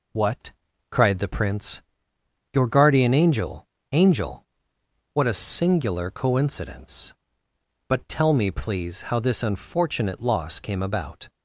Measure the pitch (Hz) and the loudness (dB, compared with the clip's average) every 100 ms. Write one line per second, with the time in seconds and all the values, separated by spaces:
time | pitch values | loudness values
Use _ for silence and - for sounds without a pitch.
0 | _ 113 104 110 - _ _ _ _ - | _ -2 -2 -2 -12 _ _ _ _ 2
1 | 107 95 98 - 104 104 - - _ _ | 4 2 -4 -2 -2 -2 -4 -8 _ _
2 | _ _ _ _ _ 135 123 143 147 135 | _ _ _ _ _ -2 2 4 6 6
3 | 123 135 170 120 80 73 _ _ _ 147 | 4 4 4 2 -4 -8 _ _ _ 4
4 | 190 123 76 - _ _ _ _ _ _ | 4 4 -2 -10 _ _ _ _ _ _
5 | _ 147 127 107 - - 175 180 120 87 | _ -2 0 0 0 2 2 2 0 -4
6 | 90 - 131 127 143 - 82 - - - | -6 -2 0 2 0 -2 -8 -12 -8 -6
7 | - - _ _ _ _ _ _ _ 131 | -6 -16 _ _ _ _ _ _ _ -4
8 | - - 156 143 101 - - 95 87 85 | -4 0 2 2 0 -2 -4 -4 -4 -8
9 | - 120 120 117 113 98 - 165 170 - | -4 -2 0 0 -2 -4 -4 -4 -2 -2
10 | 104 - 120 101 78 - - 95 95 101 | -4 -2 -2 -2 -2 -8 -4 -4 -2 -4
11 | 76 - - _ | -6 -14 -20 _